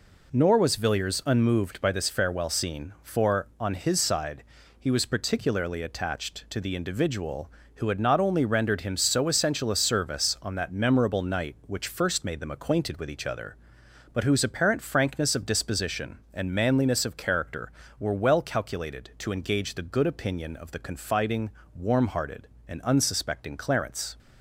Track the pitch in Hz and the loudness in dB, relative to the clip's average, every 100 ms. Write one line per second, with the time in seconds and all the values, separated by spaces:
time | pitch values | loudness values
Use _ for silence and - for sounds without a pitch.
0 | - - - 127 170 233 160 - 110 104 | -20 -20 -2 4 6 6 4 4 2 4
1 | 95 95 - 120 117 117 98 - 98 95 | 2 -2 2 4 6 4 0 0 0 0
2 | - - 92 90 82 - 90 76 80 - | -2 0 0 0 -2 -2 -4 -6 -10 -14
3 | - 120 107 98 - - 107 92 160 180 | -4 2 4 2 -2 -6 -4 -2 0 0
4 | - 87 76 71 - - - - 131 123 | 0 0 -2 -10 -18 -20 -20 -6 0 2
5 | - 123 - 233 - 101 87 85 82 - | 2 -2 0 -2 0 0 -2 -4 -6 -6
6 | 87 71 - - - 107 95 90 87 98 | -6 -4 -8 -12 -8 -6 -4 -4 -4 -2
7 | 165 113 82 69 80 - - - 110 98 | -2 -2 -4 -6 -10 -16 -20 -4 -2 2
8 | 117 147 196 175 120 113 110 104 101 95 | 4 4 4 2 2 2 2 0 -2 0
9 | - 123 151 160 151 147 120 98 - 110 | 2 2 2 2 0 0 0 0 2 0
10 | 82 73 - - 104 92 82 95 120 131 | 0 -2 -2 -2 -6 -4 -4 0 4 4
11 | 113 98 90 92 78 - - 98 - - | 4 0 0 -2 -4 -10 -8 -6 -6 -2
12 | 180 - - 80 78 71 - 165 - 90 | -2 -2 -4 -6 -8 -8 0 0 0 -8
13 | 76 73 - 58 55 - - - - - | -8 -6 -6 -6 -10 -16 -20 -20 -20 -20
14 | - - 113 135 123 - 180 - - 139 | -4 -2 2 2 2 2 2 2 0 2
15 | 139 - 151 127 101 107 - 101 90 - | 2 0 0 0 0 -2 0 -2 -2 -4
16 | 65 - - - 92 95 120 135 135 120 | -8 -12 -12 -6 -2 2 4 4 4 2
17 | 113 - - 90 76 71 58 - - - | -2 -4 0 0 -2 -10 -12 -16 -20 -6
18 | 104 101 120 160 - 113 104 90 78 65 | -2 2 4 4 2 -4 -4 -6 -6 -8
19 | - - - 95 87 101 98 - 87 123 | -16 -8 -4 -4 0 -2 -2 -6 -2 0
20 | 135 - 101 90 80 80 85 87 - 85 | 0 -2 -4 -4 -6 -10 -10 -10 -8 -10
21 | - 107 110 113 107 - - 87 92 127 | 0 2 2 0 -4 -8 -20 -8 0 2
22 | 113 87 73 - - - - 85 - 135 | 2 0 -4 -8 -16 -20 -12 -6 2 2
23 | - - - - - 71 - 127 - - | 2 -2 -4 -6 -8 -8 -2 0 -2 -8
24 | - - - - | -10 -12 -20 -20